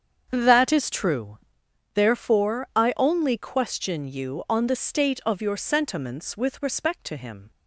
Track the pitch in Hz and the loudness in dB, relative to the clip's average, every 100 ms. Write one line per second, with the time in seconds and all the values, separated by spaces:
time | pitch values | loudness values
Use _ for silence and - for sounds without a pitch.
0 | _ _ _ 247 240 240 254 302 - - | _ _ _ 2 6 6 6 2 0 -2
1 | 190 135 104 107 _ _ _ _ _ - | 0 -2 -4 -16 _ _ _ _ _ 2
2 | 208 240 - 214 208 233 269 - 233 - | 2 2 2 2 2 -2 -2 2 2 4
3 | 269 349 294 240 - 262 233 - - 160 | 2 2 0 -2 -2 -2 -2 -4 -4 -4
4 | 139 135 131 147 - 226 240 262 - - | -4 -6 -6 -6 -2 0 0 -2 -2 0
5 | 285 262 - 196 208 202 - 302 302 165 | 0 0 -2 -2 -2 -4 -2 -2 -2 -4
6 | 127 131 - - 262 - 277 - 311 349 | -6 -8 -10 -4 -4 -2 -6 -4 -4 -6
7 | - 139 120 101 101 _ | -10 -10 -10 -12 -18 _